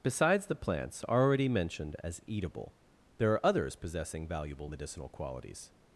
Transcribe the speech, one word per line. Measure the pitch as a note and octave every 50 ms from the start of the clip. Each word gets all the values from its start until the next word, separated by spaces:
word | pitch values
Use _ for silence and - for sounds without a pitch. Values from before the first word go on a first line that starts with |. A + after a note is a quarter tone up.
| -
Besides | C3 - - D#3+ D#3+ F#3+ G3+ G3
the | - G3
plants | - - - F2 C#2+ C2 C2 - - -
already | - A#2 B2 C3 C#3 C#3 C3+ C#3
mentioned | C3 A#2+ G2 E2+ E2 - - D#2 D2+ D2+ - -
as | E2+ F2 - -
eatable, | - A2 G#2 F2+ E2 - - - - - _ _ _ _ _ _ _ _ -
there | A#2 G#2+ A2
are | - -
others | F#3 G#3 - D#2 C2 -
possessing | - - F2 D#2+ E2+ D2+ - - D#2+ D#2+ D#2+
valuable | E2+ D#2 D2+ D2+ C#2 C#2 D2
medicinal | D2 D2+ C#2 D2 D2 - - C2+ C2
qualities. | - - D#2 C2+ B1+ B1+ B1 - - - - - _ _ _ _ _